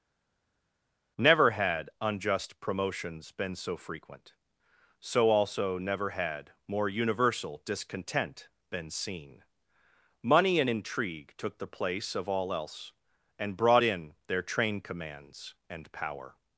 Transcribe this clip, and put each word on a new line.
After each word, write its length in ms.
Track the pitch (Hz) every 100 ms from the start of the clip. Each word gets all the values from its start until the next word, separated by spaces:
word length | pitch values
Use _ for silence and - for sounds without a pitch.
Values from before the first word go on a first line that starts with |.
| _ _ _ _ _ _ _ _ _ _ _ -
Never 340 | 135 160 127
had 380 | 104 95 80 73 _
unjust 580 | 110 104 104 98 - -
promotions 720 | - 98 98 - 87 80 -
been 240 | - 95
so 220 | 90 - 85
frequent; 560 | - 80 - 69 - _ _ _ _ _ _ _
so 300 | - 127 113
also 480 | 107 101 - 98 92
never 320 | 95 95 101
had 440 | 95 85 73 73 _ -
more 220 | 104 104
universal 720 | 101 117 107 123 - 82 73
discontent 840 | - 101 - 95 - 143 120 - - _ _
been 180 | 90 80
seen. 540 | - - 90 71 64 _ _ _ _ _ _ _ _
Money 360 | 120 151 190 170
and 120 | 127
intrigue 680 | 113 - - 104 80 69 -
took 220 | 107 _
the 80 | 95
place 480 | - 95 95 -
of 140 | 104 92
all 240 | 95 92
else, 400 | 87 78 - - _ _ _ _ -
and 160 | 104 92
brought 260 | 117 120
in 320 | 120 92 76 - -
their 160 | 92
train 400 | 90 - 110 101
commands 720 | - 87 80 73 71 - - - _
and 240 | 85 73
power. 420 | - 78 71 65 _ _